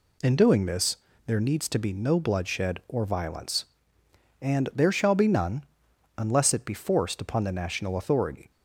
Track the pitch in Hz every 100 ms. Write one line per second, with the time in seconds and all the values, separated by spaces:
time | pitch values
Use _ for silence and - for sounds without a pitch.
0 | _ _ 131 135 233 120 92 90 - -
1 | _ _ - 110 113 156 - 120 107 95
2 | 120 170 151 98 90 - 92 90 - 127
3 | 104 92 82 76 - - - _ _ _
4 | _ _ _ _ 135 139 131 - 165 190
5 | 202 196 214 170 87 131 - _ _ _
6 | _ - 110 131 139 123 - 101 - 185
7 | 90 - 107 117 101 90 87 - 98 92
8 | - 139 85 67 - _